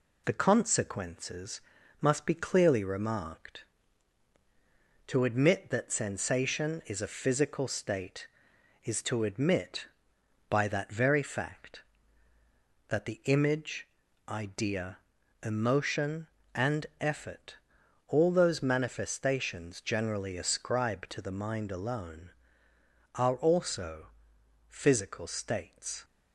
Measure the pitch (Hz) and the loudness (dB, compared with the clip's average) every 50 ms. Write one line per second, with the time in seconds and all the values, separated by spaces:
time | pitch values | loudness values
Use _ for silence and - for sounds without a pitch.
0 | _ _ _ _ _ - 110 - - 196 202 233 202 - - - 101 - - 104 | _ _ _ _ _ -4 -2 2 4 6 6 6 4 2 0 0 0 -2 -4 -6
1 | 92 85 85 - - - - 90 92 104 - - - - _ - - - _ _ | -6 -6 -8 -12 -14 -12 -10 -10 -10 -10 -12 -14 -16 -20 _ -20 -20 -20 _ _
2 | - 147 147 - - - 165 - - - - 185 175 170 135 110 98 92 95 98 | 2 2 2 2 0 -2 -2 -2 -2 2 4 6 8 8 6 4 2 -2 -4 -2
3 | 104 110 113 104 82 80 80 - _ - _ - - _ _ _ _ _ _ _ | -2 -2 -2 -2 -4 -8 -12 -14 _ -20 _ -20 -20 _ _ _ _ _ _ _
4 | _ _ _ _ _ _ _ _ _ _ _ _ _ _ _ _ _ _ _ _ | _ _ _ _ _ _ _ _ _ _ _ _ _ _ _ _ _ _ _ _
5 | _ - - 131 127 123 110 127 139 156 190 - - - - 117 - - - - | _ 0 2 2 2 4 4 6 6 6 4 4 0 -4 -4 -4 -2 -4 -4 -4
6 | 117 101 98 95 - - 131 127 131 135 - - 151 156 160 165 - - 104 95 | -2 -4 -2 -4 -2 0 0 0 0 0 -2 -2 -2 -2 -2 -6 -8 -8 -6 -6
7 | 107 - - - - 131 127 131 147 - - - 135 120 - - - - 104 95 | -6 -6 -8 -2 0 0 2 2 0 0 0 -6 -4 -4 -4 -6 -4 -4 -4 -4
8 | 92 - _ - - - _ _ _ _ _ _ _ _ _ _ _ 120 110 - | -4 -8 _ -16 -16 -16 _ _ _ _ _ _ _ _ _ _ _ -4 -4 -4
9 | - - 131 117 110 104 98 - 135 170 185 120 87 - - - - - _ _ | -2 -2 0 0 0 0 0 0 2 2 2 2 0 -4 -12 -14 -14 -14 _ _
10 | _ _ _ _ _ _ _ _ _ _ 107 107 104 101 101 98 98 - 101 104 | _ _ _ _ _ _ _ _ _ _ 2 2 2 2 0 -2 -4 -4 -2 2
11 | 127 135 147 147 135 - - 117 87 80 - - - - - - _ _ _ _ | 2 4 4 2 0 -2 -6 -6 -6 -6 -10 -18 -20 -20 -20 -20 _ _ _ _
12 | _ _ _ _ _ _ _ _ _ _ _ _ _ _ _ _ _ - - 104 | _ _ _ _ _ _ _ _ _ _ _ _ _ _ _ _ _ -4 -4 -4
13 | - - 110 - _ - 139 143 147 147 151 156 151 - - - - _ _ _ | -4 -6 -10 -6 _ 2 4 4 4 2 2 -2 -4 -10 -12 -12 -14 _ _ _
14 | _ _ _ _ _ - 107 107 107 98 98 - 113 101 98 92 90 92 95 - | _ _ _ _ _ -8 -6 -6 -6 -6 -4 -2 -2 -2 -2 -2 -6 -8 -12 -16
15 | _ _ _ _ _ _ _ _ - 113 107 107 110 120 131 143 143 - - - | _ _ _ _ _ _ _ _ -6 -4 -2 0 2 4 2 2 2 0 -2 -2
16 | 147 147 156 160 160 _ _ _ _ _ _ 117 123 143 151 151 - - _ _ | -2 -2 -4 -6 -10 _ _ _ _ _ _ 0 2 2 2 -2 -4 -8 _ _
17 | - 151 151 - - 98 85 - _ - - - _ _ _ _ _ _ _ _ | -2 -2 -2 -4 -10 -14 -14 -14 _ -20 -20 -20 _ _ _ _ _ _ _ _
18 | _ _ - 147 165 180 180 180 180 170 160 - 143 131 127 131 131 117 - - | _ _ 4 4 6 6 6 6 6 6 4 0 0 2 2 2 0 -2 -2 -6
19 | 101 - - - - 135 135 131 - - - 113 85 85 82 - _ - 117 107 | -6 -6 -6 -2 0 0 0 0 -2 -6 -6 -8 -12 -14 -14 -10 _ -2 0 0
20 | 113 110 107 101 98 98 92 87 87 - - - - - 120 123 123 113 101 90 | 0 0 -2 -2 -4 -6 -6 -4 -2 -2 -4 -4 -2 -2 0 0 2 0 -2 -6
21 | - _ - - 98 98 92 98 101 107 113 110 107 98 95 87 95 113 127 113 | -8 _ -12 -10 -8 -6 -6 -4 -4 -2 -2 -4 -4 -4 -6 -6 -4 -4 -4 -6
22 | 90 82 80 80 85 87 _ _ _ _ _ _ _ _ _ _ _ _ _ _ | -8 -10 -12 -14 -18 -20 _ _ _ _ _ _ _ _ _ _ _ _ _ _
23 | _ _ - - 123 127 131 127 - 165 170 180 175 - - - 90 80 80 80 | _ _ -2 2 2 2 2 4 4 6 6 4 2 -2 -6 -6 -6 -8 -8 -12
24 | 78 - - - _ _ _ _ _ _ _ _ _ _ - - - 147 131 107 | -16 -20 -20 -20 _ _ _ _ _ _ _ _ _ _ -18 2 4 6 6 6
25 | 98 - - - 87 - - - - - 120 98 80 - _ - - - - - | 2 -8 -10 -12 -10 -8 -8 -10 -4 -4 -4 -4 -4 -10 _ -14 -12 -12 -12 -12
26 | - _ _ _ _ _ | -16 _ _ _ _ _